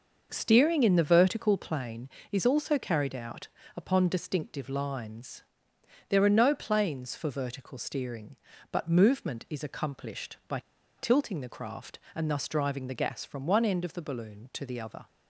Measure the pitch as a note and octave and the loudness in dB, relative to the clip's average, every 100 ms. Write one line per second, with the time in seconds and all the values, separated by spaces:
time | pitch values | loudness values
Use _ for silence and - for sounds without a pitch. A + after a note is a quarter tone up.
0 | _ _ _ - - A3+ D#4 E4 A#3 F3+ | _ _ _ -10 6 6 6 4 4 4
1 | D3+ E3+ F#3 G#3 - G3 - D3+ B2 A2+ | 6 6 6 4 0 0 0 -4 -4 -8
2 | B2+ - - G3+ A#3+ D4 - D4 - D#3+ | -10 -16 -4 0 2 2 0 -2 2 0
3 | C#3 B2+ A#2 - - _ - - - F#3 | 0 -4 -8 -12 -14 _ -14 -14 0 2
4 | F3+ F3 - F3 D3+ D3 B2+ C#3 C#3 C3+ | 4 0 -2 -4 -2 -8 -4 -4 -2 -4
5 | A2 A2 A#2+ - _ _ _ _ _ - | -6 -10 -14 -18 _ _ _ _ _ -20
6 | _ G3 G3+ G#3 B3 D4 - G#3+ G3+ C3+ | _ 2 4 6 4 2 0 0 0 -4
7 | B2 - D3+ C#3 B2+ B2 - C3 - C3+ | -8 -6 -4 -2 -6 -6 -12 -12 -6 -6
8 | B2+ A2+ G#2+ - _ - - - E3 E3+ | -4 -8 -12 -18 _ -20 -6 -4 2 6
9 | G#3 C4+ E3+ A#2 - D3 C#3+ - D3 C3+ | 6 4 -4 -8 -8 -6 -6 -4 -4 -4
10 | A#2 - - - _ C3 _ _ _ _ | -10 -10 -12 -16 _ -8 _ _ _ _
11 | - C4+ - E3+ B2 - A2+ G#2+ - - | 2 2 2 -6 -6 -8 -8 -8 -10 -18
12 | - - D#3 C#3+ - D#3 C#3 C3 B2+ B2+ | -10 -4 -2 -2 0 0 0 -2 -6 -4
13 | C#3 - - C#3 C#3 G#3 A#3 F3+ E3 - | -4 -4 -10 -6 0 2 2 0 -2 -6
14 | D3+ B2 A2 G#2 A#2+ - B2 A#2+ A2+ - | -6 -6 -6 -12 -14 -10 -6 -6 -6 -10
15 | - _ | -16 _